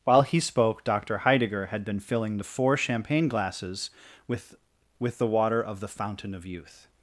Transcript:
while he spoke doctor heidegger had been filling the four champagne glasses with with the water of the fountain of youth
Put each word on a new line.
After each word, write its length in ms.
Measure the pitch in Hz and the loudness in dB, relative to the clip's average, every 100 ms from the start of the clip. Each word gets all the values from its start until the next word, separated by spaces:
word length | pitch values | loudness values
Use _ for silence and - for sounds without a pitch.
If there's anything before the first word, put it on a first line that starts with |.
while 200 | - 131 | 8 6
he 160 | 135 165 | 6 0
spoke 440 | - - 113 107 | 0 2 2 2
doctor 360 | - 104 - 104 | -2 -2 -2 0
heidegger 480 | 131 131 110 101 95 | 4 4 2 -2 -4
had 180 | 107 | -6
been 140 | 101 101 | -4 -6
filling 400 | - 117 110 104 | -2 -2 -2 -4
the 60 | |
four 320 | 98 - 131 135 | -6 0 2 2
champagne 500 | - 117 107 151 160 | 0 -2 0 0 2
glasses 640 | 113 95 - 92 98 - - - - - | 0 -2 -6 -10 -8 -10 -14 -20 -20 -8
with 260 | 120 - - _ _ _ _ | -8 -8 -20 _ _ _ _
with 220 | 123 - | -6 -2
the 80 | 120 | 0
water 340 | 110 110 117 | 2 2 0
of 200 | 107 101 | -2 -8
the 80 | 101 | -10
fountain 440 | - 104 98 101 | -6 -6 -6 -10
of 120 | 95 | -10
youth 420 | 92 87 - - _ _ | -10 -12 -14 -20 _ _